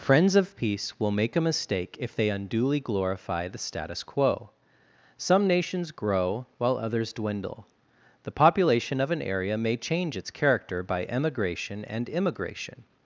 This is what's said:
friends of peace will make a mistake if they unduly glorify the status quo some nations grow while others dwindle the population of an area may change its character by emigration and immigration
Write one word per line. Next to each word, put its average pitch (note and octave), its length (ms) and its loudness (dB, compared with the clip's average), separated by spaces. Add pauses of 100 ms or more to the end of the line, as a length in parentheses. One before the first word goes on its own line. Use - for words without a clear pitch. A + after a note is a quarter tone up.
friends F3+ 340 6
of G3 220 2
peace - 420 -4
will G#2 120 2
make G#2 240 0
a E3+ 60 2
mistake C3+ 580 -2
if B2 160 -8
they G#2+ 140 2
unduly A2+ 500 0
glorify F#2+ 680 -2
the F#2 120 -10
status E2 420 -8
quo B2+ 480 0 (680)
some G3 300 2
nations F3+ 460 0
grow G2+ 560 0 (100)
while A#2+ 220 0
others A2+ 340 -2
dwindle G#2 540 -6 (560)
the G#2+ 80 -8
population D3 680 4
of C#3 120 0
an E3 100 -2
area F#2+ 380 -2
may A2+ 180 0
change E3 400 -2
its - 140 -10
character A2+ 500 0
by F#2 260 -2
emigration G#2+ 760 -2
and A#2 240 -6
immigration A#2+ 760 -6 (200)